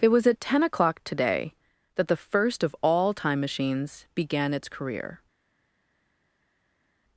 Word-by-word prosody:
It 225 - +8
was 240 +1 +5
at 240 -1 +5
ten 285 +3 +3
o'clock 175 - +2
today - - -1 0.4
that 185 - 0
the 175 - +2
first 205 +5 0
of 165 - 0
all 175 +6 +4
Time 150 -8 -1
Machines 135 0 -3
began 150 -4 -1
its 140 -1 -4
career. 130 -6 -8
165 Hz, 135 wpm, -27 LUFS, 145-210 Hz, 0.4 s, It